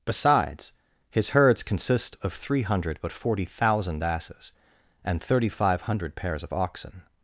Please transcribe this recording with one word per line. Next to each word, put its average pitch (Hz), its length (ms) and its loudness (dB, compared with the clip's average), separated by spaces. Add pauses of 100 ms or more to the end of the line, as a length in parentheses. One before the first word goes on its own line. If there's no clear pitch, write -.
Besides, 110 680 2 (360)
his - 200 2
herds 139 340 6
consist - 580 0
of 95 120 -4
three 139 300 -4
hundred 90 380 -2
but 85 100 -6
forty 101 340 -4
thousand 92 580 0
asses - 500 -6 (520)
and 87 180 -2
thirty 123 260 2
five 95 340 0
hundred 92 340 -4
pairs 78 280 -4
of 73 80 -10
oxen. 90 500 -6 (220)